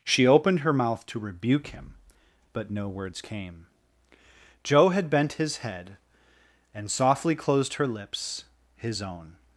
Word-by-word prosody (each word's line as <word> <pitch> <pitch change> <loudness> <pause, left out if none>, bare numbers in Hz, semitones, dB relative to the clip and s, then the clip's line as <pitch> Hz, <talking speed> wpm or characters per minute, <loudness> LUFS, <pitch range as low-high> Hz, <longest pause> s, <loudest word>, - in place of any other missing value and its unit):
She 130 -1 +5
opened 175 +7 +6
her 160 +1 +2
mouth 115 -4 -1
to 115 - -8
rebuke 110 +8 -2
him; - - -17 0.6
but 110 -2 -8
no 100 -1 -6
words 95 -2 -9
came. 90 -6 -12 1.0
Joe 145 +6 +7
had 190 -3 -1
bent 150 -1 +2
his 155 -2 -3
head 100 -4 -11 0.8
and 105 -1 -11
softly 135 - +2
closed 140 -3 0
her 145 -2 -1
lips 105 - -7 0.3
his 110 -3 -6
own. 85 -4 -12
115 Hz, 145 wpm, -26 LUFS, 100-145 Hz, 1.0 s, Joe